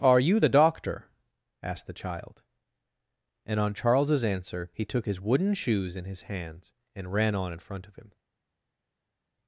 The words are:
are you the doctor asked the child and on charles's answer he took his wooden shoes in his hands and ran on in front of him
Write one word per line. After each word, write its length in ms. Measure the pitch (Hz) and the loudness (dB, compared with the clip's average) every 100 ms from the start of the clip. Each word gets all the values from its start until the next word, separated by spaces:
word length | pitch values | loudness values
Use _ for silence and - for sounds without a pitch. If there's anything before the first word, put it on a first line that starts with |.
are 180 | 135 127 | 6 6
you 200 | 139 214 | 6 4
the 120 | 151 | 6
doctor 600 | 135 160 - 98 85 - _ _ _ _ _ | 6 4 2 -6 -6 -10 _ _ _ _ _
asked 260 | 98 90 - | -8 -8 -10
the 120 | 90 | -10
child 440 | 90 87 - - _ _ _ _ _ _ _ _ _ _ | -8 -8 -10 -20 _ _ _ _ _ _ _ _ _ _
and 140 | - 107 | -4 0
on 160 | 107 | 0
charles's 480 | 101 120 127 143 147 | 0 2 2 2 2
answer 480 | 113 95 90 90 87 | 2 -2 -4 -8 -8
he 120 | - | -6
took 240 | 107 127 107 | -4 -2 -2
his 160 | 92 | -4
wooden 320 | 101 139 196 | 0 0 0
shoes 420 | 202 - 104 92 90 | -2 0 0 -2 -6
in 80 | |
his 180 | 92 95 | -10 -12
hands 500 | - 98 82 82 _ _ _ | -8 -8 -8 -12 _ _ _
and 160 | 101 92 | -12 -4
ran 240 | 101 110 | 0 0
on 160 | 101 92 | 0 -4
in 80 | 82 | -6
front 280 | - 98 95 | -10 -12 -12
of 80 | |
him 180 | - 104 _ _ _ _ _ _ _ _ _ _ _ _ _ | -20 -20 _ _ _ _ _ _ _ _ _ _ _ _ _